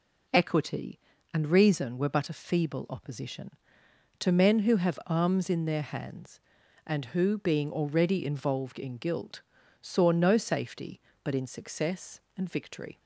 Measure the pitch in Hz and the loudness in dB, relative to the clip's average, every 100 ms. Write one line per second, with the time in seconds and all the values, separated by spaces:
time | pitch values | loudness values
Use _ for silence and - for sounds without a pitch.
0 | _ _ _ 180 - 160 - 147 131 - | _ _ _ 2 4 0 0 -8 -8 -14
1 | _ _ _ 160 147 180 208 175 131 123 | _ _ _ -4 4 8 8 6 -2 -2
2 | 139 147 143 156 - 175 160 135 - 117 | 0 0 -2 -12 -2 0 0 -4 -8 -10
3 | - 117 - - - _ _ _ _ _ | -10 -10 -10 -10 -14 _ _ _ _ _
4 | _ _ 185 180 190 220 208 220 180 - | _ _ 2 6 6 6 4 2 2 -2
5 | - 165 175 190 180 170 160 156 147 127 | -2 0 2 2 0 -2 0 -2 -4 -8
6 | - - - - _ _ _ _ - 151 | -8 -14 -18 -20 _ _ _ _ -6 -6
7 | 117 180 190 208 180 151 147 - 147 156 | -2 0 0 0 0 0 0 -2 0 2
8 | 170 185 - 143 143 135 131 - 135 123 | 2 2 -2 -2 -2 -2 -4 -8 -10 -6
9 | 165 151 - - _ _ _ _ - - | -4 -4 -6 -16 _ _ _ _ -4 2
10 | 175 170 175 220 - 139 123 - - 180 | 4 6 4 4 2 -4 -4 -10 -12 -14
11 | _ _ - 135 131 - - - 160 185 | _ _ -4 -4 -4 -12 -14 -4 -4 -4
12 | - - _ - 185 151 - - - - | -12 -20 _ -8 -6 -6 -8 -14 -14 -14